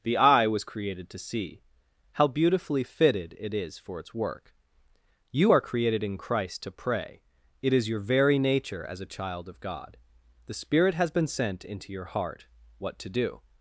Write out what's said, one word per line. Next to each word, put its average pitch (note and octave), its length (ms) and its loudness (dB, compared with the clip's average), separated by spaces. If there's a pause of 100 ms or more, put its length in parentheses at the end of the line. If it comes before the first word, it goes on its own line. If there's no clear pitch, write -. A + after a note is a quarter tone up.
The A#2 140 0
eye B2+ 300 8
was G#2+ 160 0
created F#2+ 480 -8
to F#2 80 -12
see: F2+ 420 -6 (520)
how D3 140 4
beautifully D3+ 560 2
fitted G#2 560 2
it G#2 140 -6
is F#2 240 -4
for F2+ 220 -10
its - 160 -16
work! G#2+ 400 -6 (760)
You F#3+ 240 4
are D#3 80 8
created A2+ 460 0
in G2 120 -4
Christ G2+ 460 -4
to G2+ 80 -10
pray. - 520 -6 (380)
It C3 120 2
is A#2 160 2
your A2 100 -4
very C3+ 400 4
nature C3+ 460 0
as F#2 160 -10
a F#2+ 140 -12
child F2+ 340 -8
of F2+ 100 -18
God; E2+ 380 -10 (480)
the - 80 -10
Spirit F3 400 2
has E3+ 160 0
been E3 160 0
sent G#2+ 400 -4
into G2 260 -10
your F#2 140 -8
heart, F2+ 400 -6 (320)
what - 220 -8
to G#2 100 -12
do? G#2 320 -2 (200)